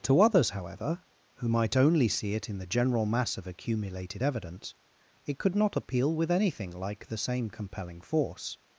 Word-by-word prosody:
To 135 +4 +5
others 195 - +7
however, 100 - -5 0.3
who 120 - -3
might 115 +2 +2
only 140 -1 +6
see 105 -1 -1
it 110 - -3
in 100 - -5
the 95 - -7
general 120 +3 +2
mass 120 +3 0
of 95 - -9
accumulated 95 +1 -5
evidence, 110 -11 -3 0.5
it 145 -2 -4
could 195 0 +1
not 210 0 +3
appeal 135 +5 +1
with 165 +2 +1
anything 175 - +1
like 95 +4 -7
the 110 - -5
same 125 -1 -1
compelling 95 -5 -9
force. 150 - -2
115 Hz, 180 wpm, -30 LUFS, 100-145 Hz, 0.5 s, others